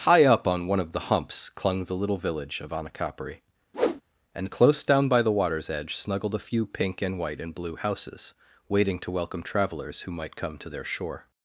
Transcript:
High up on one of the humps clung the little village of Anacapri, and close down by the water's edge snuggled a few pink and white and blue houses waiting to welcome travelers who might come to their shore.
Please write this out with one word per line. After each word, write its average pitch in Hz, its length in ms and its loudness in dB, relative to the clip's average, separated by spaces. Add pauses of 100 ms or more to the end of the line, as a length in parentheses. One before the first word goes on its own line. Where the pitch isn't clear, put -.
High 170 180 10
up 127 240 6
on 90 180 2
one 95 140 2
of 85 140 -2
the - 200 0
humps - 340 -2
clung 95 380 -2
the 92 100 -4
little 101 220 0
village 80 420 -4
of 76 120 -10
Anacapri, 78 720 -8 (920)
and 95 160 -4
close 151 320 4
down 139 240 4
by 127 140 4
the 110 100 2
water's 85 380 0
edge 76 280 -6
snuggled 101 360 -2
a 104 140 -6
few 113 180 0
pink - 380 -4
and 92 160 -2
white 78 240 -4
and 82 100 -8
blue 85 240 -6
houses - 560 -6 (340)
waiting 98 340 2
to - 100 -6
welcome 87 320 -2
travelers 80 580 -2
who 92 100 -8
might 80 260 -6
come 78 200 -6
to 80 140 -12
their 69 140 -8
shore. 80 420 -8 (180)